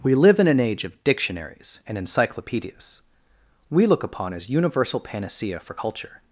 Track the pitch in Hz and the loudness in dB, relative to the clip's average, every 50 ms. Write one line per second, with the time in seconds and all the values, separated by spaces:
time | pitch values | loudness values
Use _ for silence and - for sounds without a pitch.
0 | - 135 131 131 160 202 196 - 196 165 143 127 123 113 104 - - 90 - _ | 4 4 4 8 8 6 8 6 4 4 4 4 2 0 -2 -4 -8 -12 -12 _
1 | _ 143 135 - - - 95 85 80 - - _ - - - - _ - 110 101 | _ 0 2 2 -2 -6 -6 -8 -10 -14 -16 _ -18 -18 -18 -18 _ -10 -8 -8
2 | 95 - - - 120 - - - - - - 113 - - - - - - - - | -6 -2 0 0 0 0 -2 -14 -10 -6 -6 -6 -6 -8 -14 -14 -16 -16 -16 -18
3 | _ _ _ _ _ _ _ _ _ _ _ _ _ _ 147 175 226 220 180 - | _ _ _ _ _ _ _ _ _ _ _ _ _ _ 2 2 4 4 4 0
4 | - - - - 95 90 90 87 87 113 131 156 175 160 - 131 123 - - 127 | 0 -10 -8 -8 -8 -8 -8 -10 -8 -2 0 0 0 0 0 0 0 0 -2 -6
5 | - - - 104 98 95 - - 117 101 90 82 - - - - - 113 - - | -8 -8 -8 -8 -8 -6 -6 -6 -6 -6 -6 -8 -10 -12 -12 -6 -6 -6 -6 -6
6 | - - - - _ _ | -14 -16 -18 -20 _ _